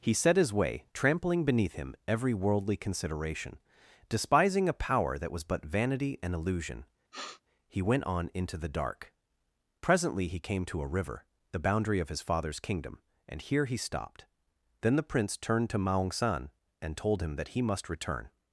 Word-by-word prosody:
He 115 - +2
set 170 +7 +7
his 185 - +6
way, 105 -1 0
trampling 175 +4 +3
beneath 115 - +3
him 65 -2 -9
every 120 +4 +2
worldly 105 0 +2
consideration, 80 -5 -4 0.5
despising 185 - +5
a 160 - +3
power - - +1
that - - -5
was 85 -1 -6
but - - -3
vanity 130 - 0
and 90 0 -2
illusion; 85 -1 -3 0.8
he 95 - -2
went 125 +7 +3
on 85 -2 -2
into 90 0 -4
the 85 0 -5
dark. - - -5 0.7
Presently 170 - +3
he 90 +1 -6
came 95 0 -3
to 85 -3 -4
a 70 - -4
river, 95 +5 -4 0.3
the - - -4
boundary 105 0 +2
of 85 - -2
his - - -4
father's 80 -2 -2
kingdom, - - -5 0.2
and 80 - -10
here 145 +1 +2
he 130 -2 -3
stopped. - - -6 0.5
Then 115 +5 +4
the 160 - +4
prince 110 -8 0
turned 115 0 +1
to 110 - 0
Maung 95 -1 +1
San, 85 - 0 0.3
and 80 0 -7
told 105 -3 +1
him 80 -3 -4
that - - -5
he 125 - -2
must 100 -6 -1
return. - - -5
100 Hz, 180 wpm, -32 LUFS, 85-125 Hz, 0.8 s, set